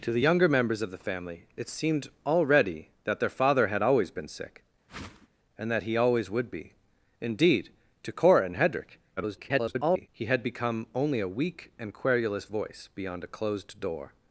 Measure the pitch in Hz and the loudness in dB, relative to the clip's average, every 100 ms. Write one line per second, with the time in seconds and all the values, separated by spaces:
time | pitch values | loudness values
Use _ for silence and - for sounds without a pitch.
0 | - 117 143 175 180 135 117 110 104 90 | -2 2 4 4 4 4 2 -2 -4 -6
1 | - 92 87 85 - - 117 - 156 156 | -6 -6 -8 -12 -14 -10 -10 -4 -2 -2
2 | - _ 143 170 139 143 104 80 - _ | -4 _ 0 2 6 4 4 -4 -14 _
3 | - - 110 - 131 135 101 101 107 135 | -4 -2 -2 2 2 4 2 2 4 4
4 | 87 - 76 - - - _ _ _ - | 2 -6 -12 -12 -14 -14 _ _ _ -16
5 | - - _ _ _ - 110 113 98 113 | -16 -18 _ _ _ -10 -4 -2 0 2
6 | 123 120 95 110 117 82 - _ _ _ | 4 2 0 -4 -4 -10 -14 _ _ _
7 | _ _ 120 104 175 117 - _ _ _ | _ _ -6 2 4 4 -2 _ _ _
8 | - - 175 160 92 90 165 85 - - | -12 2 6 6 4 0 0 0 -10 -20
9 | _ - 107 98 - 135 113 120 151 185 | _ -6 -6 -8 -2 -2 0 -2 0 0
10 | - _ 110 127 113 - 120 113 113 127 | -4 _ -2 -2 -2 -4 -4 -2 -4 -2
11 | 151 127 95 98 175 - - - 110 - | -2 0 -2 -2 -4 -6 -20 -12 -12 -4
12 | 135 123 113 101 - 104 87 - - - | 0 2 0 -4 -4 -6 -6 -10 -16 -10
13 | 95 90 85 - 107 104 - - 98 80 | -8 -8 -10 -6 -4 -4 -8 -8 -6 -6
14 | 69 _ _ | -10 _ _